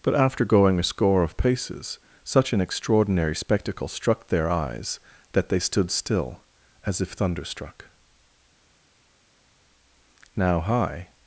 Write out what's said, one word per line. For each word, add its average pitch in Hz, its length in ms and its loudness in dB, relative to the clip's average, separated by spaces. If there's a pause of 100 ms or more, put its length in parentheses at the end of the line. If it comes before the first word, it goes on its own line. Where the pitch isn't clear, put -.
But - 140 0
after 131 300 2
going 98 340 6
a 85 40 0
score 95 400 2
of 80 140 -4
paces - 600 -4 (240)
such - 300 2
an 104 80 2
extraordinary 92 760 0
spectacle - 520 -2
struck - 400 -2
their 80 220 0
eyes 73 500 -4 (320)
that - 180 0
they 92 100 0
stood 90 300 0
still 73 540 -4 (420)
as 95 160 -4
if 92 100 -4
thunderstruck. - 760 -6 (2500)
Now 90 260 2
high 90 520 -4 (140)